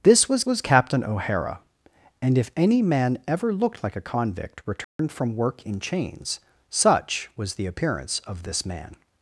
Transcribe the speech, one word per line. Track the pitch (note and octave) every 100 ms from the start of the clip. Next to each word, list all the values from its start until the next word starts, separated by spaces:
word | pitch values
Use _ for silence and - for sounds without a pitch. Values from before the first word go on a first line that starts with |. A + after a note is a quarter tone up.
This | - A#3 -
was | C4
was | B3+ A#3+
Captain | - C3 - C3+
O'Hara; | A2+ G#2 - G2 D2+ - _ _ _ _ _ _
and | C3 B2+
if | A#2 -
any | F#3 B3
man | G3+ C#3 B2+ B2 -
ever | E3+ A#3
looked | G3 A#3 -
like | G#2
a | G2
convict | - A#2+ A#2 F#2 - - -
returned | G2 - - D#3
from | - B2 A2
work | A#2 -
in | A2 G2+
chains, | - F3+ A#2+ - - - _ _ _
such | - G#3+ B2+ - - - -
was | G2+
the | - F#2
appearance | F2 E3 F2 C2+ - -
of | F2+
this | F2 F#2 F#2+
man. | F2 D#2 - _ _